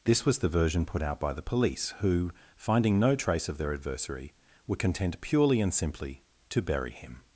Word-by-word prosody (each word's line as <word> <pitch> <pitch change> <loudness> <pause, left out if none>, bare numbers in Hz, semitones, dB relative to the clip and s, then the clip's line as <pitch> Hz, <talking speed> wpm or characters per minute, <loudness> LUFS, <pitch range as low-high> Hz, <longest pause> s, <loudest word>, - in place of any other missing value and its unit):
This 115 0 +4
was 140 - +3
the 90 - +1
version 80 0 +2
put - - -4
out 75 -1 -3
by - - -2
the - - -10
police, 120 -3 0
who, 90 -3 +1 0.2
finding 110 -2 +3
no 130 +5 +5
trace 85 - -1
of 75 - -6
their 75 -1 -2
adversary, 70 -1 -6 0.3
were - - -2
content 90 -1 -2
purely 145 -6 +4
and 95 -4 0
simply 70 -3 -3 0.3
to - - +1
bury 65 -3 -3
him. - - -16
85 Hz, 195 wpm, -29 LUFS, 75-115 Hz, 0.3 s, no